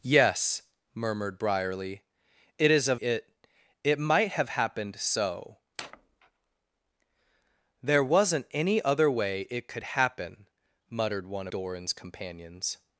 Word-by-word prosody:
"Yes," -, -, +4 dB, 0.3 s
murmured 105 Hz, -4 st, -4 dB
Brierly, 95 Hz, -1 st, -3 dB, 0.6 s
"it 155 Hz, 0 st, +6 dB
is 150 Hz, -4 st, +5 dB
a. 130 Hz, -, +3 dB
It 120 Hz, -1 st, -3 dB, 0.5 s
it 145 Hz, 0 st, +3 dB
might 155 Hz, +8 st, +3 dB
have 150 Hz, -, -1 dB
happened 105 Hz, -3 st, -3 dB
so." -, -, -2 dB, 2.2 s
"There 145 Hz, -1 st, +4 dB
wasn't 165 Hz, -1 st, +3 dB
any 190 Hz, +9 st, +1 dB
other 145 Hz, +2 st, +4 dB
way 100 Hz, -6 st, -1 dB
it 120 Hz, -1 st, -6 dB
could -, -, -9 dB
happen," 125 Hz, -6 st, -2 dB, 0.4 s
muttered 105 Hz, -5 st, -3 dB
one 95 Hz, -1 st, -7 dB
Doran's 90 Hz, -1 st, -4 dB
companions. 90 Hz, 0 st, -8 dB
115 Hz, 110 wpm, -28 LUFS, 95-145 Hz, 2.2 s, it